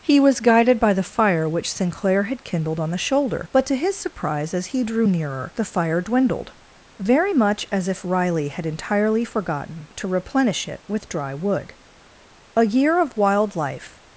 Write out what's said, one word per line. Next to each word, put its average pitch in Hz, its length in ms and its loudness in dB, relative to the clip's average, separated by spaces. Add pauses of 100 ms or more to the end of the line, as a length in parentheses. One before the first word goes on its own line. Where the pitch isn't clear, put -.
He 285 160 6
was 277 200 6
guided 233 400 6
by 208 140 4
the 185 100 2
fire 180 440 2
which 160 240 -2
Sinclair 190 520 0
had 233 200 -6
kindled 160 360 -2
on 160 100 -2
the 175 80 -4
shoulder, 269 560 -2
but 262 140 2
to 277 80 0
his 339 200 -2
surprise, 151 560 -4
as 185 160 -4
he 254 160 -2
drew 226 220 0
nearer, 160 540 0
the 220 80 -2
fire 170 360 -2
dwindled, 226 520 -2 (480)
very 294 320 2
much 208 400 2
as 185 160 -2
if 185 180 -6
Riley 175 440 0
had 160 180 -6
entirely 214 580 0
forgotten 156 720 -6
to - 120 -8
replenish 185 600 0
it - 200 -12
with 208 220 -6
dry 139 240 -6
wood. 175 400 -4 (840)
A 226 120 4
year 285 340 2
of 277 160 -2
wild 202 380 2
life 135 440 -6 (160)